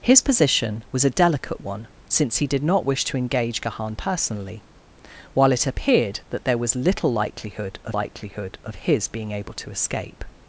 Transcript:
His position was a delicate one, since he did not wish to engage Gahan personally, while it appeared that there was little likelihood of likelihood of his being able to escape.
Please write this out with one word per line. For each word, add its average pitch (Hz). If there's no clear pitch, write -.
His 262
position 120
was 127
a 135
delicate 170
one, 104
since -
he 147
did 139
not 180
wish 135
to -
engage 120
Gahan 110
personally, 104
while 135
it 127
appeared 131
that -
there 123
was 117
little 135
likelihood 104
of 110
likelihood 104
of 110
his 135
being 110
able 104
to -
escape. -